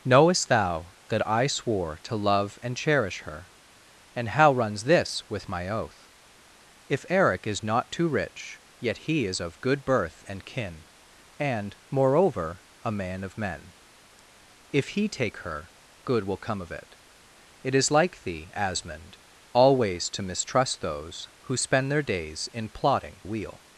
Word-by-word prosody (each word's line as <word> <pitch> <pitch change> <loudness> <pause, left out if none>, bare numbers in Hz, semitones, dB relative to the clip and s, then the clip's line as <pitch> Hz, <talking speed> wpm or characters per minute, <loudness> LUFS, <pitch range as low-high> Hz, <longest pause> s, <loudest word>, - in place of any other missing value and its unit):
Knowest 150 +8 +7
thou 90 -8 +2 0.2
that 110 - +1
I 110 +4 +3
swore 95 - -2
to 120 - -5
love 100 0 +1
and 120 +1 -5
cherish 145 - +1
her, - - -14 0.6
and 120 -2 -3
how 155 0 +8
runs 110 -4 -1
this 170 +5 +4
with 105 -4 -7
my 90 -1 -6
oath? 105 -9 -7 0.8
If - - -1
Eric - - +4
is 105 -3 -3
not 110 +1 0
too 170 -1 +1
rich, 145 - -4 0.2
yet - - -2
he 155 0 0
is 95 -1 -2
of 85 -1 -9
good 135 +1 0
birth 130 -1 0
and 95 -2 -12
kin, 80 -4 -8 0.5
and, 115 -9 -3
moreover, 135 - +3 0.2
a 115 - -3
man 95 -1 -6
of 95 +1 -11
men. 95 -8 -7 1.0
If 140 -2 +1
he 205 +1 0
take - - -3
her - - -9 0.4
good 115 -6 +1
will 95 -1 -4
come 110 -5 -6
of 85 - -13
it." - - -13 0.7
"It 130 +1 -1
is 135 +2 +5
like 160 +4 +3
thee, 80 -4 -8
Asmund, - - -4 0.3
always 120 -9 +5
to 100 - -4
mistrust 90 -2 0
those 75 +3 -7
who 130 -2 -4
spend 135 +2 +2
their 150 +1 +3
days 80 - -4
in 110 -2 -7
plotting - - 0
weal. 105 +2 -8
110 Hz, 155 wpm, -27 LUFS, 95-135 Hz, 1.0 s, how